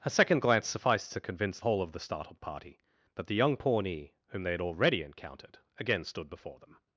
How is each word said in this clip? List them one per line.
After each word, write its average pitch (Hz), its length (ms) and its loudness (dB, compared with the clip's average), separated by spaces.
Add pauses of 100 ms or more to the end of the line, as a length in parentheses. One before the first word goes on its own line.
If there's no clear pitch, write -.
A - 60 -2
second 180 300 6
glance 117 280 4
sufficed - 460 0
to - 60 -6
convince 98 400 -4
whole 107 200 2
of 82 120 -2
the - 80 -8
startled - 400 -8
party, 73 380 -12 (360)
that 92 120 -8
the - 80 -4
young 131 220 4
Pawnee, 95 560 -2 (160)
whom 98 140 -8
they 90 100 -2
had 87 80 -2
already 90 420 0
encountered, 71 560 -16 (200)
again 101 260 0
stood 78 240 -10
before 73 300 -14
them. - 200 -20 (180)